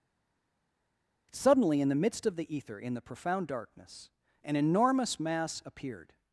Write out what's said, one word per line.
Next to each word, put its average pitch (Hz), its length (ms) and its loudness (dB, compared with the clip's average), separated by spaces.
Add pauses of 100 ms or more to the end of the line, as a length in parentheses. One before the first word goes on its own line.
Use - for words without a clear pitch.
(1300)
Suddenly, 233 480 4
in 139 80 2
the 139 80 2
midst 196 300 0
of 190 100 0
the 160 180 -8
ether, 117 260 -10
in 123 140 -6
the 120 80 -6
profound 175 460 -6
darkness, 107 600 -12 (340)
an 147 120 -2
enormous 220 640 2
mass 160 440 -4
appeared. 113 500 -12 (180)